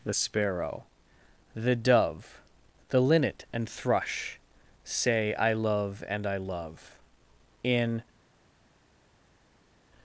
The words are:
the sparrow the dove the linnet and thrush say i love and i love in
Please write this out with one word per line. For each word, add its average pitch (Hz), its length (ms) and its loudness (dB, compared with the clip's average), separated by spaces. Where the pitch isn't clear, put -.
the 104 100 -4
sparrow 92 720 -2
the 117 180 2
dove 110 500 4
the 131 100 4
linnet 139 520 2
and 117 160 -4
thrush - 720 -2
say 110 500 0
i 113 200 2
love 104 500 0
and 104 200 -4
i 98 120 -2
love 87 580 -8
in 117 380 0